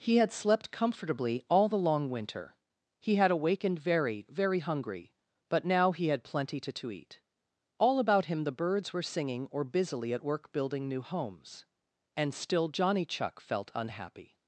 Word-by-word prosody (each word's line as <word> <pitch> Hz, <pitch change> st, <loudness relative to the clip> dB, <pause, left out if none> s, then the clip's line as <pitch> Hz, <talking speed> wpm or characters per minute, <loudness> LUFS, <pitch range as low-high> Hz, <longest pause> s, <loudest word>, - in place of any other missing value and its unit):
He 235 Hz, -1 st, +4 dB
had 225 Hz, -2 st, +6 dB
slept 215 Hz, +1 st, +2 dB
comfortably 155 Hz, -, -1 dB
all 195 Hz, +5 st, +6 dB
the 210 Hz, -, +1 dB
long 155 Hz, -6 st, +2 dB
winter. 115 Hz, -4 st, -7 dB, 0.4 s
He 210 Hz, -2 st, +2 dB
had 195 Hz, -2 st, +7 dB
awakened 180 Hz, +3 st, +1 dB
very, 150 Hz, -11 st, 0 dB
very 195 Hz, -1 st, +1 dB
hungry, 140 Hz, -, -5 dB, 0.3 s
but 165 Hz, -2 st, +1 dB
now 180 Hz, +1 st, +5 dB
he 175 Hz, -1 st, -2 dB
had 140 Hz, -6 st, 0 dB
plenty 140 Hz, -1 st, -4 dB
to -, -, -6 dB
to -, -, -7 dB
eat. -, -, -13 dB, 0.6 s
All 255 Hz, +5 st, +5 dB
about 205 Hz, -8 st, +4 dB
him 160 Hz, -2 st, -2 dB
the 145 Hz, +1 st, -4 dB
birds 185 Hz, +2 st, 0 dB
were 180 Hz, -2 st, -3 dB
singing 135 Hz, -5 st, -3 dB
or 145 Hz, +1 st, -2 dB
busily 125 Hz, -6 st, -1 dB
at 120 Hz, -, -3 dB
work 150 Hz, +1 st, -4 dB
building 135 Hz, -1 st, -2 dB
new 130 Hz, -1 st, -3 dB
homes. 120 Hz, -, -8 dB, 0.5 s
And 150 Hz, -2 st, 0 dB
still 165 Hz, -3 st, 0 dB
Johnny 185 Hz, +4 st, +2 dB
Chuck -, -, -4 dB
felt 100 Hz, -, -5 dB
unhappy. 115 Hz, -2 st, -9 dB
160 Hz, 175 wpm, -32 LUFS, 135-185 Hz, 0.6 s, had